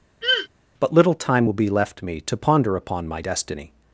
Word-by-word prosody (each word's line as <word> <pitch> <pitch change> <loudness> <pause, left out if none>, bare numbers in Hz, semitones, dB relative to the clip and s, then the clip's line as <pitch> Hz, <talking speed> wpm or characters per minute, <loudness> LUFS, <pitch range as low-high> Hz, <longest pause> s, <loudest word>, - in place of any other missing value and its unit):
But - - -1
little 170 +1 +6
time 125 -6 +1
will 110 - +1
be 105 +1 0
left 100 0 -1
me 85 -5 -8
to - - -4
ponder 125 -5 +2
upon 90 -2 -7
my 80 0 -8
destiny! 80 -3 -6
100 Hz, 185 wpm, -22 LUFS, 85-125 Hz, -, little